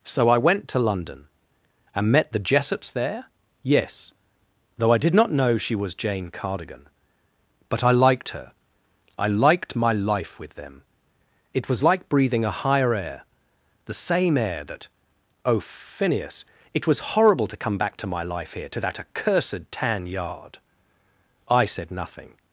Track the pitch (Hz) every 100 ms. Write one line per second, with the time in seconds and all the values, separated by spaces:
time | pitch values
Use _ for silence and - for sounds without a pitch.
0 | - - 117 120 143 202 - 131 113 95
1 | 80 67 71 _ _ _ _ _ _ 101
2 | 107 139 - 107 95 139 - - - 123
3 | 131 220 - _ _ _ 127 139 - -
4 | - _ _ _ _ _ _ - 113 113
5 | 165 190 226 147 127 117 - 107 101 -
6 | 107 98 90 - 95 95 76 65 73 _
7 | _ _ _ _ _ _ _ 117 123 123
8 | 131 131 - 76 64 _ _ _ _ _
9 | _ - 104 104 139 180 - 117 117 107
10 | 101 104 - - 76 - 73 67 _ _
11 | _ _ _ _ _ 135 - 117 147 185
12 | - 143 131 117 110 - 135 139 127 110
13 | 82 69 - _ _ _ _ _ - 107
14 | - 180 185 143 107 80 69 73 - _
15 | _ _ _ _ 127 113 - - - -
16 | 190 117 73 - - _ _ - - 143
17 | - 220 220 160 107 - 113 101 104 -
18 | 98 87 87 87 82 98 73 - 92 92
19 | - - - 190 - 92 80 - 127 104
20 | 90 95 85 87 80 - _ _ _ _
21 | _ _ _ _ - 123 107 - 85 92
22 | 85 - - _ _